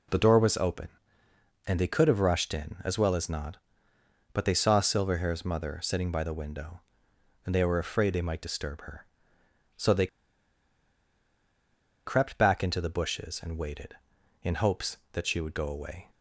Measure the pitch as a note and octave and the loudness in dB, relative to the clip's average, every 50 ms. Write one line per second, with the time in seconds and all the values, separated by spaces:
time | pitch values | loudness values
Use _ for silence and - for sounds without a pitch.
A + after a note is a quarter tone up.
0 | _ _ - F2+ G#2+ A2 A2+ A2+ A2 G#2+ - - F#2 F2+ - - D#2 - _ _ | _ _ 0 4 6 8 8 8 6 4 2 2 0 -2 -2 -6 -14 -16 _ _
1 | _ _ _ _ _ _ _ _ _ _ _ _ _ - F#2+ F2 F2+ E2+ - - | _ _ _ _ _ _ _ _ _ _ _ _ _ -2 0 0 0 0 2 4
2 | D#3+ D3+ A#2+ G2+ G2 F2+ F2 E2+ - - - D#2 D2+ - - - - F#2 F#2 - | 4 4 4 4 4 4 4 2 0 -4 -4 -6 -6 -8 -12 -6 -6 -4 0 2
3 | G#2+ G2 F2+ E2+ - - D#2+ D#2 C#2+ D2+ - - _ _ _ _ _ _ _ _ | 2 2 2 0 -2 -4 -4 -6 -6 -8 -12 -16 _ _ _ _ _ _ _ _
4 | _ _ _ _ _ _ _ G#2 - G#2 F2+ - - A2 G#2+ G2+ G2 - - G#2 | _ _ _ _ _ _ _ -2 0 0 0 2 4 4 4 4 4 2 0 0
5 | G2 F#2+ F2+ E2+ F2+ E2+ E2+ E2 - F2+ E2+ D#2+ - D2+ D2+ E2 - - - F2+ | 2 0 0 0 0 -2 -4 -2 -4 -4 -4 -4 -4 -6 -8 -6 -6 -4 -2 -2
6 | F2+ F2+ E2 D#2+ D#2+ E2 D#2 D#2+ D2+ D2+ D2 D2 D2+ D#2+ F2 - _ _ _ _ | -2 -2 -2 -2 -4 -4 -4 -6 -8 -8 -8 -10 -12 -12 -14 -18 _ _ _ _
7 | _ _ _ _ _ _ _ _ _ G2 F2+ F#2 F2+ F2 F2 E2+ E2 - - A2+ | _ _ _ _ _ _ _ _ _ 0 2 2 4 4 2 0 -2 -2 0 2
8 | G#2 G2+ F2+ F2+ E2+ E2+ D#2+ - - - - - - D2 C#2+ - - - D#2 - | 2 2 2 0 -2 -2 -4 -4 -6 -8 -8 -6 -6 -8 -8 -10 -14 -16 -16 -16
9 | - _ _ _ _ _ _ _ _ _ _ _ _ _ _ - - A2 G2+ F#2+ | -18 _ _ _ _ _ _ _ _ _ _ _ _ _ _ -2 2 2 4 4
10 | F#2+ - _ _ _ _ _ _ _ _ _ _ _ _ _ _ _ _ _ _ | 2 -2 _ _ _ _ _ _ _ _ _ _ _ _ _ _ _ _ _ _
11 | _ _ _ _ _ _ _ _ _ _ _ _ _ _ _ _ _ _ _ _ | _ _ _ _ _ _ _ _ _ _ _ _ _ _ _ _ _ _ _ _
12 | _ - - B2+ C3 - - _ A2 G2+ F#2 - - F2+ - F#2 E2 E2 E2 F2 | _ -2 0 0 0 0 2 _ 4 4 4 4 0 -2 -2 -2 -4 -2 -2 -2
13 | E2 - - - - E2 - - - E2+ E2 D#2+ D#2 D2 C#2+ - E2 - - - | -2 -2 -4 -8 -8 -10 -10 -8 -6 -6 -4 -4 -6 -6 -6 -10 -12 -16 -16 -20
14 | _ _ _ _ _ _ _ _ - F2+ F2 - A2 G#2 F#2 - - - - _ | _ _ _ _ _ _ _ _ -4 -4 -2 2 2 0 0 0 -4 -8 -8 _
15 | _ _ - E2+ - - - F2 D#2+ D#2 D#2 - D2+ D2 C#2+ D2 C#2+ - E2+ F2+ | _ _ -8 -4 -4 -2 -2 -2 -4 -4 -4 -4 -4 -4 -4 -8 -8 -10 -12 -14
16 | - _ _ _ | -16 _ _ _